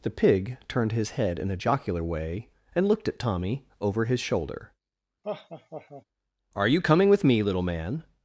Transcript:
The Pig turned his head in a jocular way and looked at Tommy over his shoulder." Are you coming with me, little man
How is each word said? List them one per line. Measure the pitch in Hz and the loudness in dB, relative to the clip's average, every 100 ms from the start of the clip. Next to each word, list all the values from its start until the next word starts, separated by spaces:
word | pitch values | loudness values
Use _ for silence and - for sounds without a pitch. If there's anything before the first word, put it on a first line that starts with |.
The | - | -8
Pig | - 208 98 101 127 - | 2 4 4 0 -10 -6
turned | 127 110 | -2 0
his | 113 107 | 0 -4
head | - 101 87 | -2 -2 -2
in | 98 | -4
a | 92 | -2
jocular | 113 139 - 85 | -2 -2 -2 -4
way | 82 80 80 90 - _ _ | -2 -4 -4 -6 -10 _ _
and | 175 196 | -2 0
looked | 214 - | 0 -2
at | - | -2
Tommy | 123 90 90 139 _ _ | -2 -2 -2 -4 _ _
over | 101 101 113 | -2 0 0
his | 127 | -2
shoulder." | - 104 73 - - _ _ _ _ _ 208 202 - 160 _ 151 - 143 _ _ _ _ _ 104 | 0 -2 -2 -10 -14 _ _ _ _ _ -10 -10 -12 -20 _ -18 -16 -20 _ _ _ _ _ -2
Are | 104 | 2
you | 165 | 2
coming | - 160 196 | 4 6 6
with | 202 | 6
me, | 139 113 | 4 4
little | 101 92 | 2 0
man | 90 85 82 156 - _ | -2 -2 -4 -8 -10 _